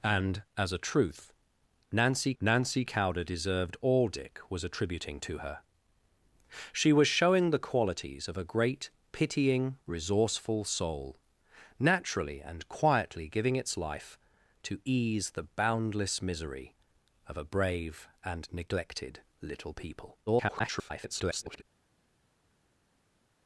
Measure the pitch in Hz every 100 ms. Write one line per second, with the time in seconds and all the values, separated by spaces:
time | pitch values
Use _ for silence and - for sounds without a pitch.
0 | 110 101 95 98 - - 95 90 - 156
1 | 92 - - _ _ _ _ _ _ 104
2 | 120 135 139 127 104 117 123 135 123 107
3 | 95 87 82 85 90 92 87 - 127 127
4 | 117 69 67 - - 90 85 - 92 85
5 | - 71 - 78 73 73 _ _ _ _
6 | _ _ _ _ _ - - - 156 147
7 | 139 - 175 185 175 139 - 127 104 85
8 | 67 69 - 90 87 110 117 139 - _
9 | _ - 156 - 135 127 131 131 - 85
10 | 82 101 113 - - 110 104 - 87 73
11 | 67 - _ _ _ - - _ 139 185
12 | - 101 73 71 71 87 - - 156 131
13 | 95 - 80 110 120 131 - - 78 73
14 | - - _ _ _ _ - 98 135 127
15 | 117 107 92 - 80 - 107 113 110 104
16 | 98 - 92 82 78 67 65 _ _ _
17 | _ _ - 76 73 98 95 90 82 -
18 | - _ 92 85 - 85 87 92 85 -
19 | 65 78 _ _ 78 71 82 - 82 -
20 | - - - 117 104 - 107 - - 78
21 | - - 92 - - - - _ _ _
22 | _ _ _ _ _ _ _ _ _ _
23 | _ _ _ _